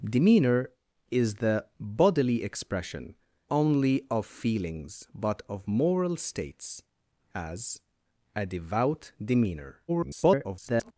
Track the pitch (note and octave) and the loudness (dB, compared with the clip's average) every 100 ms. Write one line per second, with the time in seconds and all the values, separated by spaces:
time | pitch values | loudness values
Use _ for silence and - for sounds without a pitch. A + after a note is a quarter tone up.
0 | G#2+ B2 F#3 A3+ B2+ B2 B2+ _ _ _ | 0 4 6 6 6 2 0 _ _ _
1 | _ B2 A2+ G#2 A2 G#2+ - _ G#2 G#2+ | _ 0 0 2 0 0 -2 _ -10 2
2 | F#3+ D#3 B2+ A#2+ G2+ - - F#2+ F2 D2 | 4 4 0 0 -4 -10 -6 -6 -6 -10
3 | C2 - _ _ _ D3 D3+ C#3+ C3+ C3 | -12 -18 _ _ _ 0 2 2 2 0
4 | - A#2 G2+ - A#2 A2 E2+ D#2+ C#2+ - | 0 -4 -4 -4 -2 0 -4 -8 -12 -16
5 | - - G#2+ G#2 - G2+ G#2 G#2+ E3 F#3 | -18 -6 -4 -4 -8 -8 -2 2 2 2
6 | F3+ E3 - - D2 - - - _ _ | -2 -4 -6 -8 -8 -10 -16 -16 _ _
7 | _ _ _ G2 E2 F2+ - - _ _ | _ _ _ -10 -8 -10 -10 -14 _ _
8 | _ _ _ G#2+ G2 F2+ E2 G#2+ C3 D#3+ | _ _ _ -8 -6 -8 -4 0 0 -2
9 | - _ G#2+ B2 A2 D#2 C#2 - - E3+ | -10 _ 0 2 2 -2 -12 -16 -4 -2
10 | C#3 - D#3+ C#3 - F#2+ - G#2+ - | -2 2 4 4 0 -10 -2 -2 -2